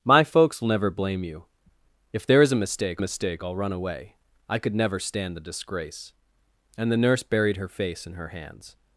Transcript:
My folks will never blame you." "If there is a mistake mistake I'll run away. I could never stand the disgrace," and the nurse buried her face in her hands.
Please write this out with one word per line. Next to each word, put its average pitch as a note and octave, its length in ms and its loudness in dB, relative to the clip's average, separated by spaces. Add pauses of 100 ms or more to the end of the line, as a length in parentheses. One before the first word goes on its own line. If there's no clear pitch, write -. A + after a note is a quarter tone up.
My C#3+ 200 8
folks D#3+ 380 4
will A#2 60 0
never G#2+ 220 2
blame F#2+ 340 -4
you." E2 220 -12 (640)
"If - 140 -6
there C3+ 160 8
is C#3+ 100 6
a C3+ 40 2
mistake G2 460 -2
mistake F#2 480 -4
I'll F2+ 120 -6
run G2 180 -2
away. F2+ 420 -8 (340)
I A2+ 100 -2
could A2 160 -4
never G#2 240 0
stand F#2 380 -6
the E2 40 -12
disgrace," E2+ 720 -10 (640)
and A#2 140 0
the A#2 60 2
nurse B2 260 4
buried G#2+ 340 0
her F#2 120 -8
face F2+ 360 -6
in E2 100 -14
her E2 140 -10
hands. E2 460 -16 (220)